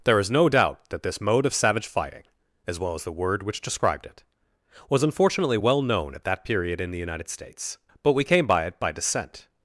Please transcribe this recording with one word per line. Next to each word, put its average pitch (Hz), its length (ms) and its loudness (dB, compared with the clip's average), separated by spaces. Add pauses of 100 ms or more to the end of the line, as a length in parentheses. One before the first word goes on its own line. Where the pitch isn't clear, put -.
There 113 160 6
is 98 120 0
no 156 180 4
doubt 113 320 2 (100)
that 85 120 -8
this - 180 -4
mode 110 240 2
of 139 100 0
savage 110 320 2
fighting, - 380 -6 (420)
as 87 140 -6
well 87 140 -4
as 80 100 -8
the 87 80 -8
word 92 300 -2
which 101 180 -6
described - 460 -2
it, - 180 -20 (640)
was 139 160 2
unfortunately 156 540 2
well 123 260 2
known 92 320 -2
at 73 80 -16
that 95 240 -4
period 87 380 -2
in 90 80 -6
the 87 80 -8
United 82 320 -8
States. - 480 -12 (240)
But 147 100 4
we 139 100 2
came 170 240 2
by 87 200 2
it 90 120 -10
by 87 140 -2
descent. - 560 -6 (160)